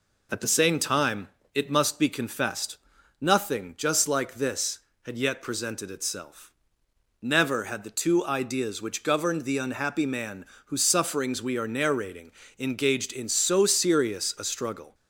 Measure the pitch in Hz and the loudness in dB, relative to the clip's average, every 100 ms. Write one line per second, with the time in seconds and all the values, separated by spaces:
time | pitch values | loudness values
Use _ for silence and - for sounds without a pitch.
0 | _ _ _ 110 123 - 165 156 - 135 | _ _ _ -4 0 4 4 4 2 2
1 | 135 104 92 _ _ 143 139 147 143 - | 2 0 -10 _ _ -4 2 2 2 2
2 | 147 - 117 - 120 - - - _ _ | 0 0 -6 -2 -2 -2 -8 -10 _ _
3 | _ _ 156 196 - 120 90 85 151 156 | _ _ 4 4 4 -4 -4 -2 0 2
4 | 147 139 123 113 135 98 - - _ _ | 2 0 -2 -2 -2 -2 -4 -6 _ _
5 | - 120 135 131 - 107 117 110 98 92 | -12 -2 -2 -2 -6 -6 -6 -8 -10 -6
6 | - 101 78 - - _ _ _ _ _ | -6 -6 -12 -20 -20 _ _ _ _ _
7 | _ _ 120 156 151 127 98 113 104 - | _ _ 2 4 4 0 -4 -8 -6 -2
8 | 165 175 175 135 123 131 117 98 110 - | 2 2 2 -2 -2 -2 -2 -4 -6 -4
9 | - 151 170 165 127 135 131 117 143 165 | 0 2 2 0 -2 -2 -2 -2 -2 0
10 | 143 123 113 95 - - _ 139 - 175 | 0 -2 -6 -8 -14 -20 _ 0 2 2
11 | 160 147 127 120 123 120 113 120 151 135 | 2 0 -2 -2 -2 -2 -2 0 2 0
12 | 98 87 82 - - - 131 120 139 131 | -2 -10 -18 -20 -20 -6 -6 0 2 2
13 | - 131 110 - - 180 202 - 175 160 | -2 -8 -4 0 2 4 4 4 4 4
14 | 120 95 - - 104 - 117 101 76 _ | 2 -2 -4 -4 -6 -4 -6 -6 -14 _